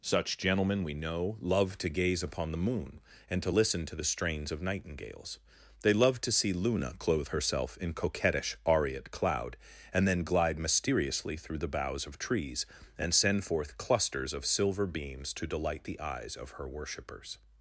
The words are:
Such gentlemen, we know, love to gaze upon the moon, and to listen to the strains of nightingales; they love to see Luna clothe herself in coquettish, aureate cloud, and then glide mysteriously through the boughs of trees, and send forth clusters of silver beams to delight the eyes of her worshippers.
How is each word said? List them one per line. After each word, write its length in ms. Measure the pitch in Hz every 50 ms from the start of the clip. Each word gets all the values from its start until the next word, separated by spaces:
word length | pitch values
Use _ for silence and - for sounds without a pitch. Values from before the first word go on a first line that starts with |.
| -
Such 360 | - - 90 85 - - -
gentlemen, 440 | - 95 95 98 95 95 101 101 90
we 120 | 78 73
know, 420 | 76 78 80 82 85 90 98 110 110
love 380 | - 90 92 98 101 92 95
to 120 | - - 90
gaze 340 | 78 92 90 90 90 85 90
upon 280 | - - - 82 80
the 60 | 80
moon, 420 | 82 87 113 127 104 76 - - - _ - - - - -
and 140 | - 95 -
to 80 | 95
listen 360 | 85 104 110 - - 87 82
to 100 | - -
the 100 | 80 73
strains 440 | - - - 90 85 78 76 76 78
of 120 | 80 76
nightingales; 800 | 87 95 101 95 - 85 71 - - 53 - - - - - - - - - - - - - -
they 100 | - 107
love 300 | 107 104 123 131 127 117
to 100 | - 123
see 220 | 107 - - 101 92
Luna 400 | 87 95 123 113 90 69 62 -
clothe 300 | - - - 82 78 71
herself 480 | - - 76 - - 76 67 64 65 -
in 160 | - 90 85
coquettish, 640 | 82 - - 82 - - - 90 76 73 - - - - -
aureate 460 | 82 80 78 76 69 65 65 - -
cloud, 460 | - - 98 92 78 58 60 64 - - - - - - - -
and 160 | - 95 95
then 160 | 98 92 90 85
glide 340 | 76 90 87 82 82 80
mysteriously 800 | 78 82 80 - - - 139 135 104 71 67 - - - - 76
through 220 | 80 - - 80
the 100 | 73 69
boughs 400 | 67 71 73 69 69 69 71 -
of 100 | 76 69
trees, 480 | - - - 127 104 73 67 62 - - - - - - - -
and 160 | - - 87 82
send 300 | - - 101 98 101 95
forth 320 | - 85 78 73 - -
clusters 560 | - - - 127 110 - - - 67 65 65
of 140 | 73 71 -
silver 400 | - - - 101 98 95 98 101
beams 480 | 90 80 80 71 69 65 65 69 - -
to 120 | - 85
delight 420 | 76 78 78 78 78 76 78 -
the 140 | - 90 -
eyes 380 | 78 76 65 62 55 - -
of 140 | 64 62 65
her 180 | - - 71 65
worshippers. 680 | 65 73 76 - - - - - - - - - - - - - - -